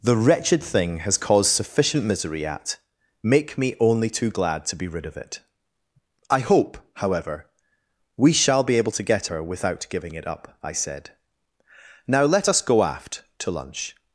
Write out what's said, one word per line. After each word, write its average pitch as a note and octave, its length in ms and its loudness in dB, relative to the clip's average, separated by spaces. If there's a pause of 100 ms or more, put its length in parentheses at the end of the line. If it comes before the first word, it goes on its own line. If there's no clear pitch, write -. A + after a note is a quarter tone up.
The A#2+ 140 4
wretched D3+ 460 4
thing E2+ 360 -2
has F#2+ 180 -2
caused G2+ 340 4
sufficient - 520 0
misery E2+ 400 -4
at - 340 -8 (440)
make C#3+ 340 0
me C3 240 -2
only A2+ 300 2
too A2+ 220 -2
glad E2 340 -4
to - 100 -4
be F2+ 120 -8
rid D#2+ 180 -8
of D#2 100 -12
it." - 260 -14 (840)
"I C3 120 2
hope, C3 400 2 (140)
however, E2 560 -4 (640)
we C#3+ 160 6
shall C3+ 320 2
be B2+ 140 2
able A2 160 2
to G#2 100 -6
get G2+ 240 0
her D#2+ 160 -6
without F2+ 480 -4
giving F2 240 -8
it D#2+ 140 -10
up," - 340 -12
I D2+ 100 -10
said. D2 380 -8 (960)
"Now C3+ 200 4
let F3+ 220 2
us - 140 2
go A2 240 4
aft - 400 -6 (140)
to - 120 -6
lunch." D2+ 460 -10 (180)